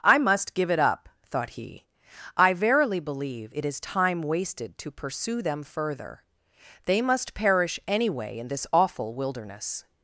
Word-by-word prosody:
"I - - +10
must 200 -8 +3
give 185 -2 0
it 170 - +3
up," - - +2 0.2
thought - - -4
he. - - -13 0.5
"I 185 +1 +8
verily 220 +2 +4
believe 135 -7 -7
it 150 0 -4
is 145 -1 -3
time 185 -3 +1
wasted 155 -6 -4
to 150 - -8
pursue 230 - -4
them 150 -4 -3
further. 155 0 -7 0.6
They 190 +5 +3
must 255 0 +1
perish 190 -4 +3
anyway 200 - -1
in 120 +1 -8
this 140 -1 -4
awful 165 -10 +3
wilderness." 120 -6 -6
165 Hz, 155 wpm, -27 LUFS, 140-195 Hz, 0.6 s, I